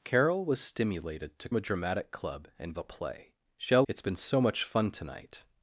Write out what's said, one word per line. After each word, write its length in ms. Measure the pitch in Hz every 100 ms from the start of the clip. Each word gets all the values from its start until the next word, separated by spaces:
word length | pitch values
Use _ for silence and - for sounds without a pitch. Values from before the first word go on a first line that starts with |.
Carol 420 | - 127 147 185
was 140 | 180 131
stimulated 760 | - - 110 90 80 78 76 _
to 100 | -
a 60 | 113
dramatic 520 | 101 92 87 104 -
club 360 | - 82 73 76 _
and 160 | 82 82
a 60 |
play! 500 | 76 - 76 - - _ _ _
Shall? 300 | - 127 135
It's 160 | 107
been 140 | 101 92
so 220 | - 135
much 260 | 120 -
fun 260 | - 113 107
tonight!" 540 | - 76 - - - _ _